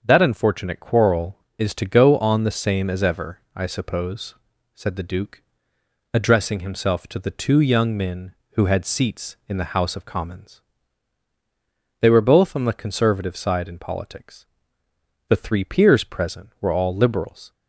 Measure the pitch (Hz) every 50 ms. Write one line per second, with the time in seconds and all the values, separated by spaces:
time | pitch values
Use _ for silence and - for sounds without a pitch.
0 | _ - 131 175 180 143 110 - - 110 98 - - 90 87 _ - - - 117
1 | 110 98 87 85 85 82 - _ _ _ _ - 110 104 - - 107 95 - 120
2 | 127 143 147 - 110 110 110 110 110 107 - - - 104 98 98 95 95 90 92
3 | 98 90 85 - 82 80 92 _ _ _ _ 92 92 92 - - 87 - - 87
4 | 90 90 95 110 - - _ _ _ _ _ _ _ _ _ _ - 104 90 95
5 | 90 90 92 92 101 - - _ _ _ _ _ _ _ _ _ _ _ _ _
6 | _ _ - 113 101 - 117 107 - - 107 98 87 98 92 - - 98 90 87
7 | - - - 95 - 98 - - - - 139 151 151 131 123 113 117 113 110 101
8 | 95 90 90 90 92 92 - _ _ _ _ - 104 90 98 95 90 - - -
9 | 131 110 - - - - - _ _ - 101 92 87 - - 95 90 87 - 95
10 | _ - - 92 82 85 87 92 98 _ - _ _ _ _ _ _ _ _ _
11 | _ _ _ _ _ _ _ _ _ _ _ _ _ _ _ _ _ _ _ _
12 | 117 117 117 113 107 123 143 175 196 - - 147 123 117 110 - - 107 - -
13 | 117 110 101 95 92 92 87 - - 101 92 90 87 92 87 85 - - 90 90
14 | 87 _ - - _ - - - _ _ _ _ _ _ _ _ _ _ _ _
15 | _ _ _ _ _ _ 113 - - - 113 101 95 _ - - 202 208 151 110
16 | - _ - - 90 - - - 95 - _ _ - 92 80 90 92 92 90 98
17 | 120 123 107 92 82 - _ - - - _ _ _